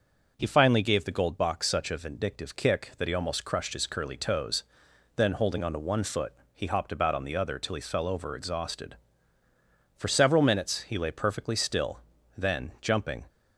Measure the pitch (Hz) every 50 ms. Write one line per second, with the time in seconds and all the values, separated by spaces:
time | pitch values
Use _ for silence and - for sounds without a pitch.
0 | _ _ _ _ _ _ _ - 123 110 - 151 135 131 120 113 98 113 104 98
1 | - - - - 92 85 82 - 92 82 82 - - - - 85 - - 87 78
2 | 82 78 71 - 107 98 - - 80 - - - - 127 98 - - - - _
3 | 87 85 85 90 87 82 78 - - - - 87 - - - 80 - - - -
4 | 78 67 67 - - - 98 78 67 55 - - - _ _ _ _ _ _ _
5 | _ _ _ - 110 101 92 - 113 101 104 104 87 82 80 76 78 85 104 107
6 | 98 - - 85 73 - - _ _ _ _ - 104 92 107 98 - - 87 73
7 | 87 80 76 67 67 69 76 90 98 78 69 67 - - 90 76 - - - 87
8 | 82 90 95 85 85 76 69 - - 90 87 82 85 - - - - 50 - -
9 | _ _ _ _ _ _ _ _ _ _ _ _ _ _ _ _ _ _ _ _
10 | - 101 - - 139 135 156 160 147 131 107 98 82 - - - - - 113 90
11 | 82 80 - - - 104 101 - - - 113 - - - - 87 69 - - -
12 | - _ _ _ _ _ _ - 92 98 90 65 62 87 - _ - - 110 107
13 | - 78 65 58 - - _ _ _ _ _